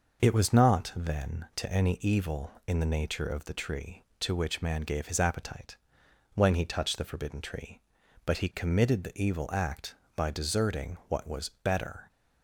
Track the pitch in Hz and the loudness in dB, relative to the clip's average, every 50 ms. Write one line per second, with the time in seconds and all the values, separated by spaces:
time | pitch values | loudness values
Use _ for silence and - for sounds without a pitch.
0 | _ _ _ _ - 117 110 110 98 - - 117 123 123 104 87 - - - 87 | _ _ _ _ 4 4 6 4 2 6 8 8 8 8 6 4 0 -6 -8 -6
1 | 85 82 76 76 69 73 80 82 78 - _ - - - - 95 95 90 90 - | -4 -4 -4 -4 -4 -6 -6 -8 -8 -8 _ -8 -6 0 2 2 4 2 2 2
2 | - 101 104 104 92 82 78 71 69 - - - _ - 90 82 82 80 78 78 | 0 2 2 2 0 -2 -6 -6 -8 -10 -14 -12 _ -2 0 2 2 2 0 0
3 | 76 - - - 76 - - 76 - - 78 - - - 76 69 - 92 90 - | -2 -2 -4 -6 -4 -4 -4 -6 -8 -8 -10 -8 -6 -6 -6 -6 -8 -12 -16 -20
4 | _ _ _ _ - - 92 87 82 78 - - - 82 80 78 78 - 76 73 | _ _ _ _ -4 -2 0 0 0 -2 -2 -4 -2 -2 -2 -2 -2 -2 -4 -4
5 | - - 90 - 90 85 - - - - - - - - - _ _ _ _ _ | -4 -4 0 2 2 2 0 -2 -10 -12 -14 -14 -14 -18 -20 _ _ _ _ _
6 | _ _ _ _ _ _ _ 104 101 95 87 85 82 - - - 78 - - - | _ _ _ _ _ _ _ 4 6 6 6 4 0 0 -2 -2 -2 -2 -4 -4
7 | 85 - - - 73 73 - 73 - - - - - - - - _ _ _ _ | -6 -6 -6 -6 -6 -6 -6 -10 -10 -8 -10 -10 -10 -12 -18 -20 _ _ _ _
8 | _ _ _ - _ - 82 - 101 87 _ - 87 85 85 98 117 123 131 101 | _ _ _ -8 _ -2 0 0 0 -4 _ -2 0 2 4 4 4 4 2 0
9 | 82 - - 101 101 101 92 80 73 - - 98 92 73 69 - - - - _ | -2 -8 -4 0 0 0 0 -2 -4 -2 -2 -2 -2 -2 -4 -8 -12 -16 -16 _
10 | _ _ _ - 80 78 69 - 76 78 - 107 110 107 85 71 67 - 90 - | _ _ _ -2 -2 -2 -2 -2 -4 0 0 0 0 0 -2 -4 -6 -6 -10 -12
11 | - _ 82 - - 78 76 71 - - _ _ _ 95 95 90 - - - - | -6 _ -4 -4 -4 -6 -8 -8 -8 -10 _ _ _ 0 0 0 -2 -6 -10 -14
12 | - _ _ _ _ _ _ _ | -18 _ _ _ _ _ _ _